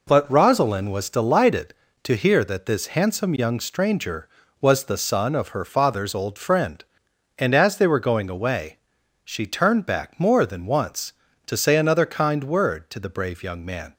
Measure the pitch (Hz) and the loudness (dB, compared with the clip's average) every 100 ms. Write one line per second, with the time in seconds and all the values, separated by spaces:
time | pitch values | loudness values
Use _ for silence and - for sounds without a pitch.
0 | - 143 143 135 208 233 123 98 101 98 | 4 2 4 4 6 4 2 0 -4 -4
1 | - 123 113 170 247 95 - - _ _ | -4 -2 2 4 4 2 -6 -20 _ _
2 | - 120 190 196 98 95 - 107 - 156 | -2 0 4 2 2 -4 -4 -4 -2 0
3 | 208 - 190 139 117 120 - - 202 202 | 0 0 -2 0 0 -2 -6 -2 -2 -2
4 | 98 80 - _ _ _ 135 135 - 98 | -4 -8 -12 _ _ _ 4 4 0 -4
5 | - 101 113 151 107 104 87 135 139 101 | -2 -2 0 -2 -4 -8 -4 0 0 0
6 | 98 101 101 101 - 180 104 76 - _ | -6 -4 -6 -8 -2 0 0 -8 -20 _
7 | _ _ _ - 127 139 196 - 185 143 | _ _ _ -4 2 4 4 4 2 2
8 | 123 113 95 92 120 117 78 - _ _ | 0 -2 -2 -4 -4 -4 -8 -16 _ _
9 | _ _ - - 104 - 185 233 - 87 | _ _ -14 -8 -8 0 2 2 -2 -4
10 | 71 - 185 247 135 92 90 143 98 - | -6 -2 2 2 0 -4 -2 -2 -2 -8
11 | - _ _ _ - 110 - 151 156 160 | -12 _ _ _ -8 -2 2 2 4 2
12 | 156 - 151 151 135 175 170 80 - - | 0 0 0 -2 -2 -2 -2 -4 -10 -10
13 | 95 92 92 87 95 87 87 90 71 | -8 -6 -6 -6 -10 -8 -8 -10 -10